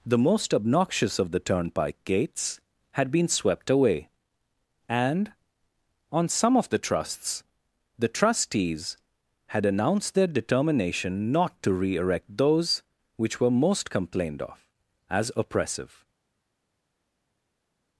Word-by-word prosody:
The 120 0 +3
most 210 - +3
obnoxious 120 - +2
of 90 -4 0
the 90 - 0
turnpike 90 -3 -2
gates - - -1 0.3
had 135 -1 -1
been 170 +2 +3
swept 165 - +1
away; 135 0 +3 0.8
and, 130 - 0 0.8
on 170 0 +1
some 230 +9 +4
of 235 - +1
the - - +1
trusts, - - -3 0.6
the - - +2
trustees 100 - 0 0.5
had - - -1
announced 105 - +1
their 190 0 +5
determination 115 - 0
not 170 +2 +1
to 100 - +2
re 95 +1 -1
erect 90 +3 -2
those 155 +5 +3 0.3
which 110 -2 -2
were 125 0 +4
most 170 +9 +2
complained 90 -6 -4
of - - -12 0.4
as - - -1
oppressive. - - -4
125 Hz, 115 wpm, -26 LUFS, -, 0.8 s, their